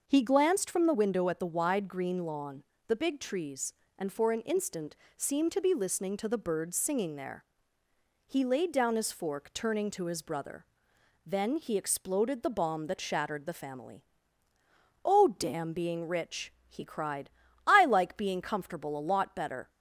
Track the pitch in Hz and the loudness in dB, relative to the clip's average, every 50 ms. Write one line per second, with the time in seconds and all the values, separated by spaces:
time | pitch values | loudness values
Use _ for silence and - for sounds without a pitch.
0 | _ _ - 277 233 214 269 277 294 320 370 403 - - - 359 339 330 302 208 | _ _ 4 4 6 6 4 6 6 4 4 0 -2 -2 2 4 4 4 4 4
1 | 214 202 180 185 180 180 170 _ 185 175 160 170 165 175 190 202 202 180 - 185 | 2 2 2 2 2 0 0 _ -4 -4 -2 0 0 2 2 0 -2 -4 -4 -4
2 | 180 180 180 180 175 160 151 147 143 143 139 135 _ _ _ _ _ - 226 214 | -2 -2 -2 -2 -4 -4 -6 -6 -8 -8 -10 -14 _ _ _ _ _ -2 -2 0
3 | 320 339 294 277 - - 214 185 160 143 135 131 - - _ _ _ _ _ - | 0 -4 -4 -6 -8 -6 -6 -4 -4 -6 -8 -8 -8 -10 _ _ _ _ _ -8
4 | 196 196 - - 226 226 226 226 - - 330 381 - - - 165 151 147 - _ | -8 -6 -2 0 0 0 0 -2 -2 -2 -2 -2 -2 -4 -6 -8 -8 -8 -12 _
5 | - - _ _ - - 277 285 320 330 - 392 330 370 370 247 185 180 - - | -20 -20 _ _ -4 -2 0 0 0 0 0 2 2 2 2 2 0 -2 -2 -4
6 | 196 185 202 202 - 214 233 214 185 175 160 156 160 175 175 - - - 294 254 | -4 -4 -4 -4 -2 -4 -4 -2 -2 -2 -2 -2 -2 -4 -4 -4 -2 0 0 0
7 | 196 160 151 143 135 127 113 - _ _ _ _ _ _ _ _ _ _ _ _ | -2 -2 -4 -8 -10 -12 -12 -14 _ _ _ _ _ _ _ _ _ _ _ _
8 | _ _ _ _ _ _ - 269 262 247 254 285 359 359 285 262 240 233 226 220 | _ _ _ _ _ _ 0 0 2 2 2 2 2 0 2 2 2 4 2 0
9 | 208 - - - 180 156 143 143 _ - _ - - 226 220 214 208 208 - - | -2 -4 -6 -4 -4 -4 -4 -4 _ -12 _ -4 -2 0 0 0 -2 -4 -4 -4
10 | 180 170 170 165 - - 156 143 - - - - _ _ _ _ _ _ _ _ | -4 -4 -4 -6 -6 -6 -6 -6 -6 -8 -14 -16 _ _ _ _ _ _ _ _
11 | _ _ _ _ _ 160 180 196 202 220 285 330 - - 220 190 - - - - | _ _ _ _ _ -4 -2 0 0 0 -2 -2 -2 0 -2 0 0 0 -2 -2
12 | _ 185 185 196 220 233 285 233 - 330 220 208 170 160 160 156 156 147 190 - | _ -2 0 2 2 0 0 -2 -2 -2 0 0 0 0 -2 -4 -4 -4 -6 -6
13 | - - 196 160 147 151 151 147 139 170 165 - 156 139 131 127 113 117 110 - | -4 -2 -2 -2 -2 -2 -4 -6 -6 -8 -10 -8 -10 -10 -10 -12 -14 -16 -18 -20
14 | _ _ _ _ _ _ _ _ _ _ _ _ _ _ _ _ _ _ _ _ | _ _ _ _ _ _ _ _ _ _ _ _ _ _ _ _ _ _ _ _
15 | _ - 392 415 415 294 185 - - 160 151 165 165 165 160 180 170 170 170 170 | _ 6 8 8 8 8 6 0 -2 -2 -2 -2 -4 -4 -2 -2 -2 -2 -2 -4
16 | 165 156 180 170 156 - - - - - _ _ _ _ - - 147 - - - | -4 -2 -2 -2 -4 -4 -8 -12 -12 -12 _ _ _ _ -14 -14 -14 -10 -6 -6
17 | 156 151 143 143 135 - _ _ _ _ _ _ _ - 370 415 370 277 220 185 | -4 -4 -4 -6 -8 -12 _ _ _ _ _ _ _ 6 8 8 8 8 6 4
18 | 180 - - - 214 196 185 180 - - 220 196 180 - 180 151 147 147 147 147 | 4 2 -4 -4 -4 -2 -2 -4 -4 -4 -4 -4 -4 -6 -10 -8 -6 -6 -6 -4
19 | 151 160 196 196 - - _ 190 160 143 131 123 - _ _ _ | -2 0 0 0 0 -2 _ -6 -6 -6 -6 -8 -10 _ _ _